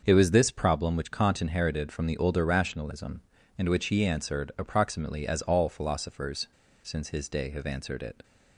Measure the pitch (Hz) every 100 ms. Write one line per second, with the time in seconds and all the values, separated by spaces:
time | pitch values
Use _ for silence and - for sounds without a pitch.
0 | - 95 92 107 123 - 90 76 82 82
1 | - - 104 - 85 87 85 76 73 -
2 | 82 78 90 87 80 90 90 - 76 73
3 | - 78 _ _ _ - 87 87 - 104
4 | 101 78 - 71 71 - - 107 104 -
5 | 71 73 71 80 - 87 80 - 76 71
6 | - - 71 73 - _ _ _ - 78
7 | 73 76 - 76 67 73 73 67 - 64
8 | 64 - - _ _